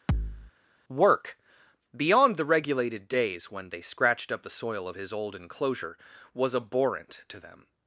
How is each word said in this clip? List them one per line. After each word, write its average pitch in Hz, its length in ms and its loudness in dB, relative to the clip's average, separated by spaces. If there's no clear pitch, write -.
Work, 151 480 2
beyond 196 420 4
the 151 80 0
regulated 131 640 0
days 107 420 0
when 95 200 -10
they 87 100 -8
scratched - 500 0
up 113 120 -4
the - 80 -12
soil 107 360 -6
of 90 80 -8
his 95 180 -10
old 104 240 -6
enclosure, 90 640 -6
was 127 200 0
abhorrent 113 720 -2
to 104 100 -16
them. 85 300 -20